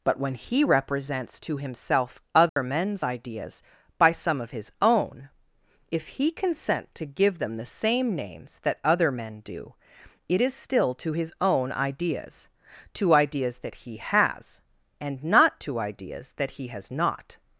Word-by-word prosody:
But - - +1
when 135 -1 -3
he 255 - 0
represents 135 - 0
to 155 -3 -3
himself 130 -1 -1
other 160 -4 +5
men's 175 +10 -1
ideas 120 -3 -5 0.4
by 165 0 +8
some 160 -5 +1
of 115 - -10
his 110 -3 -6
own, 140 - +2 0.6
if 160 -2 -4
he 300 +4 -1
consent 340 -2 0
to 160 - -4
give 190 +6 +1
them 115 -7 -4
the 115 +1 -8
same 235 - +2
names 90 - -7
that - - -2
other 165 +1 +4
men 110 -4 -8
do, 105 - -12 0.5
it 180 +6 +2
is 260 +1 +4
still 250 - +2
to 160 +4 -4
his 165 +1 -2
own 140 -9 +2
ideas; 140 +5 -3 0.5
to 185 -6 +3
ideas 135 -4 +2
that - - -9
he 115 -3 -13
has, - - +2 0.4
and 140 -1 -7
not 305 - +6
to 130 -6 -3
ideas 105 +4 -6
that 140 -1 -3
he 130 -3 -9
has 100 -5 -8
not. - - -3
140 Hz, 160 wpm, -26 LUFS, 125-175 Hz, 0.6 s, by